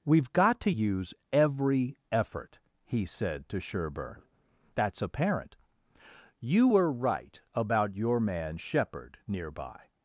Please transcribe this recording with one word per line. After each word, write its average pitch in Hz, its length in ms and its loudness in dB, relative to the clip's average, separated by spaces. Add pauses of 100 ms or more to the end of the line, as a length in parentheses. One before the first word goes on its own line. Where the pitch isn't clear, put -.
"We've 151 300 4
got 214 280 4
to 208 100 2
use 104 440 0 (200)
every 139 640 2 (120)
effort," - 500 -2 (260)
he 113 180 -2
said 82 460 -6
to 98 100 -4
Sherburne. 76 600 -6 (540)
"That's 107 260 -2
apparent. 123 540 -4 (800)
You 202 300 2
were 190 260 4
right 120 480 -4 (140)
about 104 420 0
your 117 240 0
man 85 380 -2
Shepard, 71 680 -4
Nearby. 76 600 -8 (180)